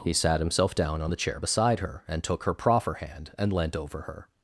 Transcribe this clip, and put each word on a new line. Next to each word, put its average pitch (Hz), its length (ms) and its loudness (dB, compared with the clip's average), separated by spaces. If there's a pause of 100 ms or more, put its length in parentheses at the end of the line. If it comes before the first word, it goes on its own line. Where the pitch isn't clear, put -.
He 85 100 2
sat 80 260 4
himself 85 340 2
down 78 280 0
on 78 100 -2
the 85 60 0
chair - 240 -4
beside 110 420 2
her, - 280 -6
and 80 160 -2
took - 200 -2
her 90 100 0
proffer 113 420 2
hand 78 420 -10
and 101 160 0
leant 82 240 0
over 76 260 -8
her. - 240 -12 (160)